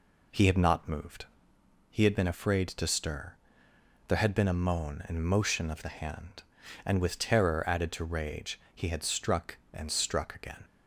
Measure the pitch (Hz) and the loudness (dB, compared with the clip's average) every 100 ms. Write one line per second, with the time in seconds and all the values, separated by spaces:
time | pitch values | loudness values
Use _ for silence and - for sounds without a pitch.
0 | _ _ _ - 95 92 87 82 - 76 | _ _ _ 6 6 8 4 4 0 -6
1 | - - - _ _ _ _ _ _ - | -8 -16 -20 _ _ _ _ _ _ 4
2 | 107 101 90 - 107 98 92 - 82 - | 4 4 0 0 0 2 0 -2 -2 -2
3 | 82 73 87 - _ _ _ _ _ _ | -4 -8 -12 -20 _ _ _ _ _ _
4 | - 87 110 95 98 90 90 85 76 73 | -2 2 2 4 2 2 2 0 -2 -8
5 | - 85 82 101 101 - 82 82 78 - | -6 -2 2 2 2 -2 -4 -6 -10 -8
6 | 78 78 82 - - _ - - - 98 | -8 -8 -14 -18 -20 _ -20 -12 -2 2
7 | 90 - - 113 90 78 - 87 82 - | 2 -2 2 4 4 2 -2 -2 -2 -4
8 | 82 82 76 76 - - _ - 87 - | -6 -4 -4 -8 -10 -12 _ -6 -4 -4
9 | - - - 85 - - _ - 78 - | -4 -4 0 0 -2 -18 _ -12 -4 -2
10 | - 78 - - - - - _ | 0 -2 -2 -12 -14 -14 -18 _